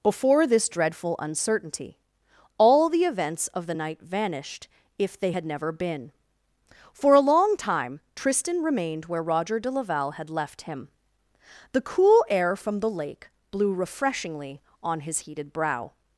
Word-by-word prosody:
Before 265 +10 +4
this 225 -2 +4
dreadful 170 -2 -2
uncertainty 155 +3 -3 0.6
all 275 +9 +7
the 345 +1 +2
events 165 - -2
of 180 -1 -7
the 170 - -5
night 155 -1 -7
vanished 175 -5 -6 0.3
if 195 -1 -3
they 190 -3 -1
had 175 -1 -4
never 155 +1 -5
been. 160 -5 -7 0.8
For 280 0 +4
a 280 - +11
long 335 +9 +5
time 145 - -3 0.2
Tristan 330 +6 0
remained 165 - -2
where 170 0 -4
Roger 165 +7 -1
de 250 - -4
Laval 190 - -3
had 155 +1 -12
left 155 -2 -6
him. - - -12 0.8
The 260 - +2
cool 415 - +6
air 180 -2 +2
from 205 +1 -5
the 220 +2 0
lake 160 -9 -9 0.2
blew 200 0 0
refreshingly 170 - -4 0.2
on 165 -1 -4
his 160 +1 -2
heated 150 -2 -7
brow. 150 -7 -3
175 Hz, 150 wpm, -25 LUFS, 155-245 Hz, 0.8 s, a